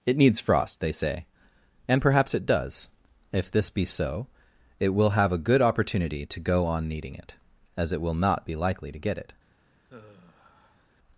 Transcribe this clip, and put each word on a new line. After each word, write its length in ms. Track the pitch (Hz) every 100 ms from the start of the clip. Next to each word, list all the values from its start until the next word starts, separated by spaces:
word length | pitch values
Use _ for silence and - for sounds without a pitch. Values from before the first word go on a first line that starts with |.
It 120 | - 135
needs 220 | 135 110
frost, 400 | - 78 - -
they 120 | 80
say, 340 | - 76 76 - _ _ _ _ _ -
and 140 | 131
perhaps 320 | 139 139 135
it 140 | 110 95
does; 420 | 101 65 - - _ _ _ _
if 200 | 98 -
this 180 | 107 -
be 160 | -
so, 420 | 87 - 76 78 131 _ _ _ _ _
it 100 | 95
will 220 | 98 107
have 200 | 101 98
a 60 | 90
good 240 | 78 131
opportunity 640 | 117 113 104 101 82 73
to 160 | 71 -
go 260 | 82 90
on 220 | 85 80 80
needing 280 | 78 71
it, 200 | - - - _ _ _
as 160 | - 82
it 80 | 80
will 160 | 82
not 300 | 82 98 90
be 100 | -
likely 380 | 78 90 92 73
to 60 | 78
get 180 | 104 -
it. 160 | - _ _ _ _ _ _ 123 107 98 - _ _ _ _ _ _ _ _